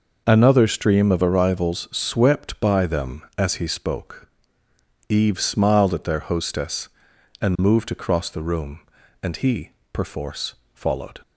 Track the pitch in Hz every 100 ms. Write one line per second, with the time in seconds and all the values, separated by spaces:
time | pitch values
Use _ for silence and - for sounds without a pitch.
0 | _ _ - 110 123 131 110 - 110 101
1 | 104 90 90 92 92 92 87 85 - -
2 | - 117 127 147 - - 107 98 90 78
3 | 67 67 - - 92 - 82 - 87 65
4 | - - - _ _ _ _ _ _ _
5 | _ 107 107 92 - - 101 104 98 87
6 | - 78 - 85 - - 73 - - _
7 | _ _ _ _ 101 90 95 113 - -
8 | - 85 - 85 80 85 71 78 _ _
9 | _ _ 92 - 131 107 - _ _ -
10 | 90 - 71 - - _ _ _ 80 67
11 | - - _